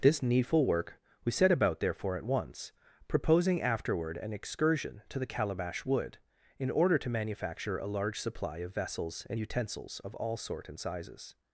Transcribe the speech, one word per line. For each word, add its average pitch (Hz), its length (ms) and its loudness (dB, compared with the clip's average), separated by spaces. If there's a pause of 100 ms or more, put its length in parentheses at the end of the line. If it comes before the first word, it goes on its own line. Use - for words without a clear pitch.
This - 220 6
needful 127 420 4
work 87 340 0 (240)
we 120 80 2
set 185 200 6
about, 110 280 4
therefore, 92 380 0
at 73 60 -4
once, 90 480 -4 (360)
proposing 170 540 4
afterward 95 560 -2
an 107 160 -6
excursion 151 760 -2
to - 100 -4
the 131 80 -2
Calabash 92 580 -4
Wood, 113 320 -2 (400)
in 131 140 -2
order 170 260 4
to 127 120 -2
manufacture 104 680 -2
a - 80 -4
large 104 340 -2
supply - 400 -4
of 90 140 -6
vessels 90 560 -4
and 113 100 -2
utensils 110 640 -4
of 98 160 -10
all 113 220 -4
sort 80 320 -6
and 78 100 -12
sizes. 85 560 -8 (180)